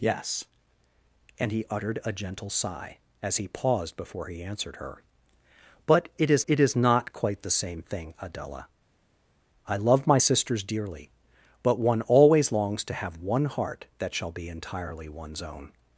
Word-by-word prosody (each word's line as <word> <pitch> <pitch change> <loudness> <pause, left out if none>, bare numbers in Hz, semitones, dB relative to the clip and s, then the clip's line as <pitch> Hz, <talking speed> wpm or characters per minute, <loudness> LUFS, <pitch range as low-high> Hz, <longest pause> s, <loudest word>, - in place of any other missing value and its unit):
"Yes;" - - -2 0.9
and 120 - -2
he 110 0 -3
uttered 105 +1 -4
a 110 - -3
gentle 100 0 -9
sigh - - -3 0.2
as - - 0
he 105 -3 -6
paused 100 -9 -2
before - - -10
he 85 -1 -11
answered 100 +4 -7
her. - - -12 0.8
"But 160 +2 +5
it 155 -1 +2
is 145 - +6
it 150 -1 +3
is 140 -1 +5
not 120 -1 +3
quite 100 -1 -4
the 100 - -8
same 85 -2 0
thing, 80 -5 -10
Adela. - - -11 1.0
I 100 -1 -2
love 125 +6 +4
my 145 -3 +7
sisters 125 -5 +3
dearly; 95 -9 -7 0.5
but 125 0 +3
one 115 -1 +2
always 145 +4 +8
longs 105 -1 -1
to 125 - -7
have 85 -3 -8
one 125 +9 0
heart 140 - -5
that - - -5
shall 85 - -4
be 85 0 -10
entirely 80 -2 -9
one's 80 +1 -11
own." 75 -4 -13
105 Hz, 165 wpm, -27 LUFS, 85-125 Hz, 1.0 s, always